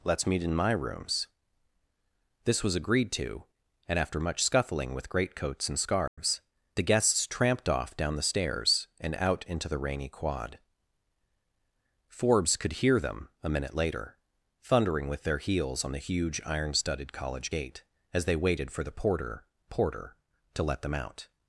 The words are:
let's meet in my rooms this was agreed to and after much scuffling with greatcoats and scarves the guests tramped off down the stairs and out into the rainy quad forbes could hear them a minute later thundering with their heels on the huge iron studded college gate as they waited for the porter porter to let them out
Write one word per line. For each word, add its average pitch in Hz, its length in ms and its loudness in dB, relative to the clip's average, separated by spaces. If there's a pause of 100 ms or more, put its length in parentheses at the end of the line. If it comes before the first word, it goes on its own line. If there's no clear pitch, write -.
let's 85 220 2
meet 92 160 2
in 85 140 2
my 92 160 4
rooms 85 560 -4 (1160)
this - 180 2
was 95 120 2
agreed 104 380 2
to 60 300 -6 (440)
and 85 120 0
after 76 200 -2
much 82 240 0
scuffling 67 520 0
with 65 140 -8
greatcoats 90 600 -2
and 73 80 -2
scarves - 640 -2 (340)
the 98 60 0
guests 104 460 4
tramped 123 400 0
off 64 300 0
down 76 180 0
the 73 60 -2
stairs - 640 0 (140)
and 80 140 -2
out 92 300 0
into 82 220 -4
the 78 100 0
rainy 69 300 -2
quad 67 500 -6 (1500)
forbes 113 480 4
could - 240 -4
hear 127 180 6
them 58 300 -2 (160)
a 82 60 0
minute 71 260 0
later 80 420 -2 (460)
thundering 85 460 4
with 73 140 -4
their 78 140 2
heels 71 460 0
on 67 80 -4
the 69 80 -4
huge 85 480 -2
iron 76 260 -2
studded 69 400 -2
college 65 380 -6
gate 69 360 -6 (300)
as 87 120 2
they 87 100 2
waited 78 340 2
for - 140 -6
the 76 80 -6
porter 71 540 -2 (240)
porter - 480 -2 (380)
to - 80 0
let 73 180 0
them 73 140 -2
out - 340 -8 (200)